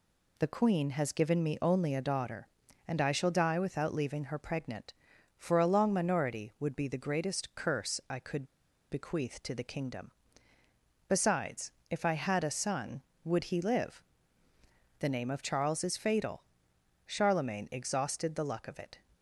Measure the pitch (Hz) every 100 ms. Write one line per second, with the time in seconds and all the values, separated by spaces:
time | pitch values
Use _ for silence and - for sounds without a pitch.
0 | _ _ _ _ 156 - 233 180 143 135
1 | 147 - 156 170 160 156 160 185 165 135
2 | 131 135 117 110 - _ - - - 165
3 | 139 143 180 175 165 165 190 - 156 151
4 | 143 151 135 151 - 165 151 110 - _
5 | _ - _ _ - 170 170 202 214 196
6 | 170 180 131 113 104 _ 143 131 139 131
7 | 147 147 185 180 - - - 127 - -
8 | _ 131 - 147 131 _ _ _ _ 143
9 | - 170 123 - - 127 - 147 131 104
10 | - _ _ - _ _ _ _ _ _
11 | _ 190 220 165 98 - - _ _ 165
12 | 175 160 151 185 156 - 208 175 104 139
13 | _ _ 160 170 - 175 180 240 107 -
14 | _ _ _ _ _ _ - _ _ _
15 | 147 127 123 143 - 143 143 160 180 -
16 | 220 220 123 - _ _ _ _ _ _
17 | - - 208 185 131 104 - 127 - 135
18 | 143 - 165 156 147 113 - - - -
19 | _ _